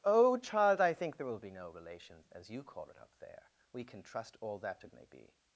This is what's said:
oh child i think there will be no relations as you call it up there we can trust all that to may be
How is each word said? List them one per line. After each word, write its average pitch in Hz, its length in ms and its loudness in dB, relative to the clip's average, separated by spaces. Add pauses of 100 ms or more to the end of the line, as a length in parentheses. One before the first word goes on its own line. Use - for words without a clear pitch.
oh 233 340 6
child 208 440 2
i 175 120 4
think 156 240 -6
there 139 100 -8
will 113 120 -6
be 98 120 -12
no 92 180 -12
relations 82 640 -16
as 90 180 -18
you 123 140 -10
call 80 260 -14
it - 80 -20
up - 220 -20
there - 320 -20 (200)
we 123 120 -12
can 117 180 -18
trust - 400 -12
all 104 180 -8
that 98 220 -10
to - 140 -20
may - 140 -20
be 64 300 -20 (200)